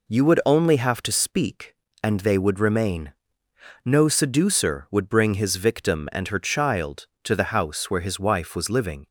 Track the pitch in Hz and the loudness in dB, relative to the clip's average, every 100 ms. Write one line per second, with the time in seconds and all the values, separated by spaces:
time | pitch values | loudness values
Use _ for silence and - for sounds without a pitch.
0 | _ 113 147 170 - 151 165 143 127 120 | _ 2 4 4 4 4 4 2 2 -2
1 | 104 - - 196 113 - - _ _ _ | -2 -2 -2 -2 -4 -6 -20 _ _ _
2 | 110 104 101 98 98 95 107 110 110 85 | -2 0 2 2 2 0 0 0 -2 -4
3 | 76 _ _ _ _ _ - - 123 143 | -10 _ _ _ _ _ -20 -10 2 4
4 | 156 - 143 127 190 - 90 71 - 101 | 4 2 0 2 2 2 0 -4 -2 -4
5 | 95 113 107 98 101 95 107 - - 80 | 2 2 2 0 -2 0 0 0 -4 -2
6 | 73 90 90 98 - - 143 101 73 71 | -4 -8 -4 -6 -4 -2 0 -2 -4 -10
7 | - _ - 101 98 110 80 - - 92 | -20 _ -4 -2 0 -2 -2 -6 -4 -4
8 | 95 90 98 95 82 92 82 120 98 71 | -4 -4 0 -2 -2 -8 -2 -2 -4 -10
9 | - | -14